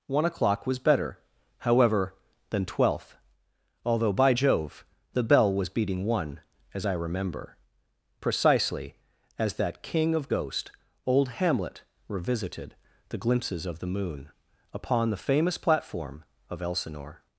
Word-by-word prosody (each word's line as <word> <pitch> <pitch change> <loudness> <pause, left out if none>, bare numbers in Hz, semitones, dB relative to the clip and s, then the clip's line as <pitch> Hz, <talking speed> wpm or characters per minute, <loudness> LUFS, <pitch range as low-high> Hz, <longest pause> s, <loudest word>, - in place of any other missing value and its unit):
One 145 +4 +2
o'clock 130 -10 +1
was 130 0 0
better, - - +2 0.4
however, 110 -6 +4 0.3
than 100 -2 -1
twelfth. 85 - 0 0.7
Although, 115 -3 +2
by 130 +6 +6
Jove! 120 - +1 0.3
the 125 - +1
bell 105 -2 +6
was 95 -2 -1
'beating 95 -4 -2
one,' 100 -11 -2 0.3
as 100 +1 -3
I 100 - +1
remember, 85 +1 -4 0.6
precisely - - +2 0.4
as - - 0
that - - -3
king 160 0 +1
of 150 -4 -2
ghost, - - -2 0.3
old 130 +1 +4
Hamlet, 125 - -1 0.2
revisited 100 0 -4 0.3
the - - -5
glimpses 120 -8 -1
of 85 -3 -6
the 90 - -6
moon, 90 -7 -4 0.4
upon 115 -2 0
the 105 - -2
famous 155 - +2
platform 80 - -1 0.2
of - - -8
Elsinore. 80 -5 -5
105 Hz, 130 wpm, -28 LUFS, 90-125 Hz, 0.7 s, by